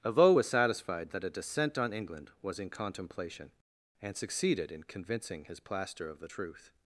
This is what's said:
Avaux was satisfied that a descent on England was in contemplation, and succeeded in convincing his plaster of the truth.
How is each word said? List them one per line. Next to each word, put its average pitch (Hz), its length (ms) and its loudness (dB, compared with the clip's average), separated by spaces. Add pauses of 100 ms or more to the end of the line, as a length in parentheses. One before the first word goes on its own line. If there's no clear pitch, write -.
Avaux 151 300 8
was 131 140 6
satisfied 104 640 2
that 95 140 -4
a 92 60 -2
descent 147 480 -2
on 117 140 0
England 82 380 -8 (100)
was 98 200 -6
in 95 100 -6
contemplation, 90 800 -8 (500)
and 101 160 -6
succeeded 117 540 0
in 78 140 -10
convincing 95 640 -6
his 82 120 -10
plaster 95 500 -6
of 78 120 -10
the 82 80 -12
truth. 82 460 -10 (180)